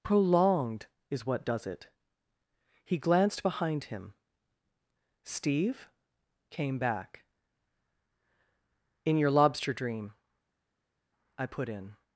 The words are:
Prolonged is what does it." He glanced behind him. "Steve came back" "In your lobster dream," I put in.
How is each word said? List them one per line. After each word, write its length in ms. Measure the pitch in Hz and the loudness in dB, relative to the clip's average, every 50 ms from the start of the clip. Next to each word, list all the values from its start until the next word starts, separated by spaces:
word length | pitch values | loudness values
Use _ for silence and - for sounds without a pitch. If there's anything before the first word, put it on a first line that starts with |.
| _ | _
Prolonged 840 | - 208 208 196 180 175 170 185 196 190 160 127 117 113 110 - _ _ _ _ _ | 2 4 4 6 6 6 6 6 4 4 2 0 -4 -6 -8 -12 _ _ _ _ _
is 160 | 143 123 110 | -8 -6 -2
what 180 | 127 127 117 - | -2 -4 -2 -2
does 220 | - 117 110 - | -4 -4 -4 -4
it." 220 | 95 90 - - - _ _ _ _ _ _ _ _ _ _ _ _ _ _ _ _ _ _ _ | -8 -10 -10 -14 -20 _ _ _ _ _ _ _ _ _ _ _ _ _ _ _ _ _ _ _
He 140 | - 185 | -4 -4
glanced 460 | 151 - 165 170 180 196 208 - - | -2 2 2 4 4 4 2 0 -2
behind 440 | - 190 - - 170 160 156 147 - | -4 -4 -2 0 -2 -2 -2 -4 -6
him. 280 | - 113 98 92 104 - _ _ _ _ _ _ _ _ _ _ _ _ _ _ _ _ _ _ _ _ _ _ | -8 -12 -12 -12 -14 -18 _ _ _ _ _ _ _ _ _ _ _ _ _ _ _ _ _ _ _ _ _ _
"Steve 640 | - - - - 156 139 147 180 233 262 - - _ _ _ _ _ _ _ _ _ _ _ _ _ | -14 -12 -6 -2 -2 0 0 0 -2 -4 -6 -16 _ _ _ _ _ _ _ _ _ _ _ _ _
came 280 | - - 147 135 135 | -8 -6 -4 -4 -4
back" 480 | 123 127 123 110 95 95 _ - - _ _ _ _ _ _ _ _ _ _ _ _ _ _ _ _ _ _ _ _ _ _ _ _ _ _ _ _ _ _ _ _ _ _ _ _ _ | -2 -2 -2 -4 -4 -8 _ -20 -20 _ _ _ _ _ _ _ _ _ _ _ _ _ _ _ _ _ _ _ _ _ _ _ _ _ _ _ _ _ _ _ _ _ _ _ _ _
"In 120 | 160 156 | 0 0
your 120 | 156 147 143 | 2 2 4
lobster 440 | 139 143 147 147 135 - - 139 120 | 6 6 6 6 4 0 -6 -6 -4
dream," 400 | - 131 120 113 110 104 101 - _ _ _ _ _ _ _ _ _ _ _ _ _ _ _ _ _ _ _ _ _ _ _ _ - | -4 -6 -6 -6 -6 -10 -12 -14 _ _ _ _ _ _ _ _ _ _ _ _ _ _ _ _ _ _ _ _ _ _ _ _ -10
I 80 | 131 | -10
put 220 | 127 - - 127 113 | -8 -6 -8 -6 -6
in. 300 | 107 101 95 98 104 _ _ _ _ | -8 -10 -12 -14 -18 _ _ _ _